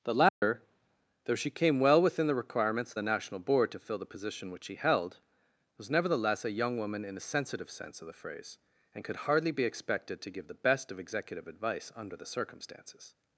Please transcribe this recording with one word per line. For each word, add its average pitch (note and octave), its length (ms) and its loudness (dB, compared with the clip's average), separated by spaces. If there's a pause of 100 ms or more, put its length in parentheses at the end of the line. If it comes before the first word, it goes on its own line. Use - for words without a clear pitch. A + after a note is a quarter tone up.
The A#2 120 0
latter, A#2+ 480 4 (600)
though A#2+ 100 2
she C#3+ 140 -4
came D3 300 4
well C#3+ 220 8
within D#3+ 260 2
the C#3+ 80 2
requirements A2+ 560 0
of - 60 -6
the G#2+ 80 -2
national G#2 380 -2
board A#2+ 320 4
to F#2 60 -10
fill G#2+ 200 -6
the F#2 80 -6
position G2 440 -8
which F2+ 140 -12
she G2 120 -10
held, A2 420 2 (580)
was G#2 140 -14
nevertheless C#3 540 2
a A2+ 60 -2
young A#2+ 260 -2
woman G#2 280 -4
in G2 120 -8
a F#2 40 -8
sensitive - 500 -4
sense - 300 -14
of E2 60 -12
the D#2+ 60 -12
phrase - 460 -12 (360)
and G#2+ 100 -12
could G#2 120 -6
hardly D#3 340 0
be C#3 140 0
expected - 560 -4
to G2+ 100 -10
give F#2 160 -10
the - 80 -12
best C3+ 360 0
of F#2 80 -8
executive F2+ 480 -8
advice E2+ 480 -6
under A2 220 -10
the - 100 -14
circumstances. - 880 -10 (220)